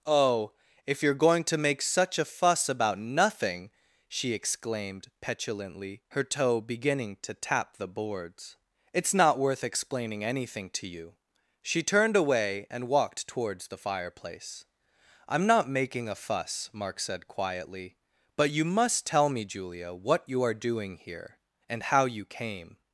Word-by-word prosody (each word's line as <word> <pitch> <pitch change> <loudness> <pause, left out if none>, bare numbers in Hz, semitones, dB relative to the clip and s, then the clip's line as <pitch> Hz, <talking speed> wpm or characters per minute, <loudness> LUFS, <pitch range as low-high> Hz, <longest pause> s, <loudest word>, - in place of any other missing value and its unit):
"Oh, 130 -8 +4 0.3
if 140 +2 -1
you're 145 -1 +5
going 165 +4 +5
to 160 - +2
make 145 -2 +2
such 185 0 +3
a 160 - +2
fuss 175 +1 +3
about 110 -7 +1
nothing," 110 - +1 0.4
she - - -2
exclaimed 100 -4 -4
petulantly, 100 +1 -7
her 140 - -1
toe 130 -4 +2
beginning 120 -1 -2
to - - -8
tap - - -2
the - - -7
boards, 95 -3 -9 0.4
"it's 180 +2 +3
not 170 -7 +7
worth 135 -1 0
explaining 115 -3 -3
anything 115 -5 -4
to 100 - -4
you." 85 -2 -14 0.4
She 165 - 0
turned 210 +6 +5
away 105 - +3
and 120 0 -6
walked 145 +3 +1
towards - - -5
the - - -12
fireplace. 95 -3 -8 0.6
"I'm 190 - +1
not 225 -7 +6
making 130 -3 -2
a 100 - -4
fuss," - - -4
Mark - - -7
said - - -4
quietly, 95 -1 -6 0.4
"but 150 0 +4
you 155 +2 +1
must 225 +7 +3
tell 145 -2 +5
me, 120 -6 -3
Julia, 90 -3 -9
what 115 - +1
you 130 -1 -1
are 115 -2 +2
doing 110 -4 -4
here, - - -14 0.3
and 115 -1 -6
how 135 -1 +5
you 110 -5 -6
came. 95 -7 -9
120 Hz, 155 wpm, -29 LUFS, 100-145 Hz, 0.6 s, not